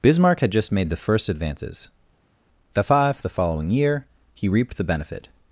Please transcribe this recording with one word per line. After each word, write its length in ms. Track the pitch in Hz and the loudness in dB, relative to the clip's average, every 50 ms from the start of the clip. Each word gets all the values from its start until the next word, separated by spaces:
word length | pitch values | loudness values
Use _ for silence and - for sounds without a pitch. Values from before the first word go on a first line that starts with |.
Bismarck 380 | - 156 156 170 180 180 170 - | 6 4 6 6 4 4 4 2
had 120 | - 95 | 0 0
just 200 | 98 110 104 - | 2 0 0 0
made 180 | - 95 92 80 | 0 0 0 -2
the 60 | 82 | -4
first 340 | - - - 107 110 - - | -4 0 0 0 0 0 -2
advances; 600 | 87 76 82 76 71 - - - - - - - _ _ _ _ _ _ _ _ _ _ _ _ _ _ _ _ _ | -4 -4 -4 -6 -6 -6 -10 -8 -8 -8 -10 -10 _ _ _ _ _ _ _ _ _ _ _ _ _ _ _ _ _
the 100 | - 101 | -4 2
five 400 | - 143 143 143 143 135 - - | 2 2 4 4 0 -2 -4 -8
the 60 | 92 | -6
following 420 | - - 90 85 80 78 76 87 | -4 -2 -2 -2 -2 -2 -2 -2
year 340 | 110 135 143 143 147 143 - _ _ _ _ _ _ | 0 0 0 0 0 -2 -6 _ _ _ _ _ _
he 120 | - - | -4 -2
reaped 300 | 98 92 113 123 - - | 0 2 0 0 -2 -4
the 60 | - 95 | -6 -4
benefit. 460 | 80 85 76 73 - - - - _ _ _ _ _ | -4 -2 -4 -4 -8 -12 -14 -14 _ _ _ _ _